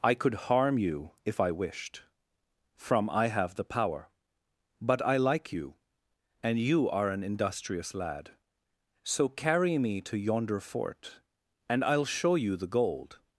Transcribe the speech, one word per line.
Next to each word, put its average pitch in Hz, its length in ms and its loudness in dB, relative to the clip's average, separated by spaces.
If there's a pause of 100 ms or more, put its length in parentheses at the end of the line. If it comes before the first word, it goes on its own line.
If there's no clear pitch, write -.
I 123 120 6
could 123 180 2
harm 127 460 2
you, 80 320 0 (140)
if 110 140 -2
I 90 120 4
wished, - 520 -6 (720)
from 107 340 0
I 107 180 2
have 95 300 -2
the 98 100 -4
power; 95 440 -4 (720)
but 127 260 2
I 135 120 4
like 135 340 2
you, 73 240 -8 (680)
and 117 160 0
you 135 320 2
are 101 200 0
an 98 120 -2
industrious 98 720 -4
lad. 80 380 -6 (720)
So - 240 0
carry 160 500 0
me 107 240 2
to - 160 -6
yonder 107 440 0
fort, - 580 -8 (480)
and 123 160 0
I'll 147 220 2
show 175 300 2
you 104 200 0
the 90 120 -4
gold." 92 520 -2 (180)